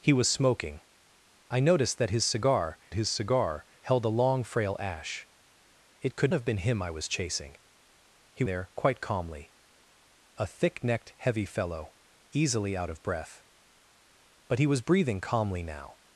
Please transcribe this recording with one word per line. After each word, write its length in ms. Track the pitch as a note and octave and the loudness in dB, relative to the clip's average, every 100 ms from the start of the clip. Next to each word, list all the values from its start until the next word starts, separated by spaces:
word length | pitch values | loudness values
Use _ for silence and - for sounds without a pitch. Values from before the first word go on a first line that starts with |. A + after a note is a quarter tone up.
He 120 | - | 6
was 140 | C3 A#2 | 4 4
smoking. 540 | - C3 A#2 D#2 D2 - _ _ _ _ _ _ | 2 2 2 -4 -10 -18 _ _ _ _ _ _
I 80 | B2 | 2
noticed 400 | C#3+ F3+ A#2 - | 4 4 2 0
that 100 | A2+ | 0
his 160 | A2+ | 2
cigar 540 | - A2+ C3 B2 D#2+ - - | 0 2 2 2 0 -6 -8
his 160 | G2+ A2 | -4 -2
cigar 560 | - G#2+ B2+ F#2+ D2+ - - | -4 0 2 2 -2 -10 -18
held 240 | - B2+ A2+ | 0 2 2
a 20 | |
long 340 | A2 B2+ C3 | 2 2 2
frail 320 | A#2 A#2+ G2+ G2 | -2 -2 -2 -2
ash. 480 | G2 D#2+ - - - _ _ _ _ _ _ _ | -6 -6 -8 -12 -14 _ _ _ _ _ _ _
It 160 | C3+ - | -6 0
could 160 | C#3 | 0
have 120 | D3 | 0
been 140 | A#2+ G#2+ | 0 0
him 220 | G#2 A2+ | 0 0
I 100 | F2 | -2
was 160 | D#2+ - | -6 -6
chasing. 480 | - F2 - C#2+ C2+ _ _ _ _ _ _ _ | -4 -4 -6 -8 -18 _ _ _ _ _ _ _
He 100 | - | -4
there 260 | B2 F#2 F#2+ | -2 -2 -6
quite 260 | - C#3+ B2 | 0 0 0
calmly. 520 | - G2 E2+ D2+ D2 _ _ _ _ _ _ _ _ - | -4 -4 -4 -10 -16 _ _ _ _ _ _ _ _ -6
A 80 | |
thick 380 | G#2+ - F3 - | -6 0 -2 0
necked, 320 | A#2+ A2+ - - | -2 -2 -4 -2
heavy 260 | - A2 | 0 0
fellow, 480 | G2 - F2+ D#2+ D2+ - _ _ _ | -2 -2 -4 -6 -10 -18 _ _ _
easily 440 | C#3 D#3 A#2 G2+ F#2 | 0 0 0 -2 -2
out 140 | F2 | -4
of 120 | E2 | -6
breath. 420 | - E2+ D2+ - - _ _ _ _ _ _ _ _ _ _ | -4 -4 -6 -18 -20 _ _ _ _ _ _ _ _ _ _
But 100 | A#2+ | 2
he 80 | D3 | 4
was 140 | C#3 | 2
breathing 400 | C3+ F#3 C#3+ F#2+ | 4 2 4 -2
calmly 420 | - A#2 G#2 F2+ | 0 0 0 -2
now. 340 | E2 D2 C#2 - _ | -6 -10 -14 -18 _